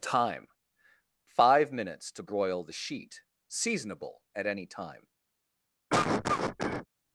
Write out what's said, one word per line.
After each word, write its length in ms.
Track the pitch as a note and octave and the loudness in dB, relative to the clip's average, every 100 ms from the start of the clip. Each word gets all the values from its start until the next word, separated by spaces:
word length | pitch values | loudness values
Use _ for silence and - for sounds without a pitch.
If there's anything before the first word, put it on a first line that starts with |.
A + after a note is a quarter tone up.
Time. 460 | - B2+ A#2 C#2+ - _ _ _ _ _ _ _ | 2 2 2 -2 -12 _ _ _ _ _ _ _
Five 480 | _ - A#2+ C#3+ C#3+ | _ 6 8 8 4
minutes 400 | B2+ F#2+ D2+ - | -2 -6 -8 -14
to 100 | - | -14
broil 420 | F2 G#2 F#2+ F2+ | -4 0 2 0
the 100 | D#2+ | -4
sheet. 500 | - - B2+ - - _ _ _ | -10 -8 -10 -12 -20 _ _ _
Seasonable 720 | - A3+ G#3 G#2+ F#2 - - _ G#2 | -4 -2 -2 -4 -10 -12 -14 _ -4
at 100 | G2+ | -4
any 200 | G2+ F2 | -4 -8
time. 400 | - E2+ A#1+ _ _ _ _ _ _ _ _ _ - - - - - - - - - - _ _ | -10 -12 -12 _ _ _ _ _ _ _ _ _ 0 2 0 0 0 0 -2 -4 -4 -10 _ _